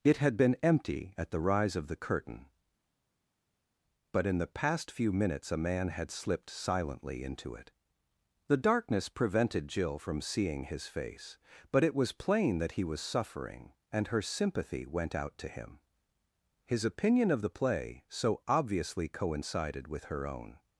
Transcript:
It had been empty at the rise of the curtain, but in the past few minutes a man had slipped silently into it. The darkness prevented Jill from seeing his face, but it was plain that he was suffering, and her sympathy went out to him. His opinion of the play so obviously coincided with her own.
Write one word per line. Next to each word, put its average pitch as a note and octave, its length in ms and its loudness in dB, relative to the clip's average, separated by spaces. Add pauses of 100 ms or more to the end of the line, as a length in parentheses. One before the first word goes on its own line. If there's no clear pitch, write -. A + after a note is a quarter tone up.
It D3 140 6
had C#3+ 180 4
been B2 280 6
empty F#2+ 520 2
at E2 140 -4
the E2+ 100 -2
rise G2 360 4
of D#2+ 120 -2
the D#2+ 80 -4
curtain, B1+ 520 -4 (1700)
but F#2 140 2
in F#2 120 2
the E2+ 80 2
past - 460 -4
few A2+ 180 0
minutes F#2 400 0
a E2 60 0
man F2+ 320 0
had D#2+ 200 -4
slipped - 400 -4
silently C#2 760 -4
into C2+ 300 -8
it. - 180 -18 (720)
The C#3+ 100 4
darkness E3 520 0
prevented G#2 600 2
Jill D#2 300 0
from D2+ 240 -4
seeing D2+ 440 -2
his C#2 220 -8
face, - 520 -10 (340)
but C3+ 120 6
it D#3+ 100 2
was C3 180 2
plain F#3 460 2
that E2 140 -2
he G2 120 -2
was D#2 160 -4
suffering, B1+ 720 -6 (180)
and G#2+ 180 0
her A2 140 2
sympathy D2+ 640 -4
went E2 280 -2
out C#2+ 240 -4
to D#2 100 -10
him. - 320 -12 (880)
His A2+ 180 -2
opinion A3 460 4
of B2 120 2
the G2+ 100 -2
play C2+ 580 -2
so - 400 0
obviously G2+ 600 0
coincided D#2 800 -4
with D2 200 -8
her C#2+ 200 -4
own. A#1+ 320 -10 (220)